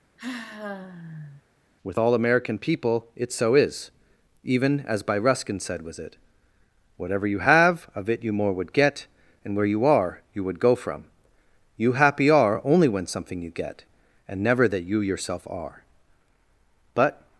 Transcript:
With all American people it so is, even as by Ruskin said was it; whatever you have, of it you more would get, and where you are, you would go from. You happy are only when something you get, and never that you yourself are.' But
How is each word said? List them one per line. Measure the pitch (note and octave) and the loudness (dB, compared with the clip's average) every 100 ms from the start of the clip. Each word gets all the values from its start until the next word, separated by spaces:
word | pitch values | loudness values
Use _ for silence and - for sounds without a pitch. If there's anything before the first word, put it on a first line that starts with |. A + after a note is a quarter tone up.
| _ _ A#3+ B3 A3 G#3+ G#3 G3 F#3 F3 E3 D#3 D3 C#3+ _ _ _ _ | _ _ -12 -12 -14 -14 -12 -12 -14 -16 -16 -14 -16 -18 _ _ _ _
With | G2 G#2 | -6 0
all | A2+ | 2
American | A#2+ A#2+ B2 B2 G#2+ | 2 2 2 0 -6
people | - D#3+ A#2+ A2+ - - | -4 -2 0 -2 -4 -10
it | A#2+ | -8
so | - A2+ | -2 4
is, | C#3 F#2+ - - _ _ _ _ _ | 4 4 -2 -16 _ _ _ _ _
even | - B2+ C3+ C#3+ - | -2 0 2 0 -2
as | G#2+ | -4
by | G#2+ G#2 | -2 0
Ruskin | A#2+ B2 - G2 | 2 0 -4 -8
said | - F2 | -6 -8
was | E2 E2 | -10 -12
it; | E2 - _ _ _ _ _ _ _ - | -14 -16 _ _ _ _ _ _ _ -10
whatever | F2+ G2 G2+ | -4 -2 0
you | G2+ | 0
have, | A#2+ D#3+ F3 E3 - | 4 6 6 2 -8
of | - G2 | -8 -4
it | A#2 | -2
you | A2 | -2
more | G#2 G#2 | 0 0
would | F#2 F2+ | -2 -2
get, | - C#3+ - - _ _ _ | 2 2 0 -20 _ _ _
and | G#2+ G2+ | -6 -2
where | G#2 | 0
you | G#2+ C3+ | 2 4
are, | C#3 F2+ E2 _ | 4 2 -6 _
you | G#2 | -6
would | F#2 F2+ | -6 2
go | B2 | 2
from. | B2 - D2 - _ _ _ _ _ _ - | 2 -2 -10 -14 _ _ _ _ _ _ -2
You | A2+ | 0
happy | B2 C#3+ C#3 C#3+ | 4 2 4 4
are | D3+ G#2+ A2+ | 6 4 0
only | C3+ E3+ D3+ | 2 4 4
when | G2 F2 | 0 -6
something | F#2+ D#2+ F2+ | -8 -8 -10
you | E2 | -10
get, | - D#2+ - _ _ _ _ - | -8 -10 -10 _ _ _ _ -12
and | F#2+ | -2
never | G#2+ B2 A#2 | 0 4 2
that | F#2+ F2 | 2 -2
you | G#2+ | -2
yourself | G2 F2+ - F2+ - | 0 -4 -4 -8 -8
are.' | F#2 D#2 - _ _ _ _ _ _ _ _ _ _ _ | -10 -10 -14 _ _ _ _ _ _ _ _ _ _ _
But | - C#3+ - _ | 0 0 0 _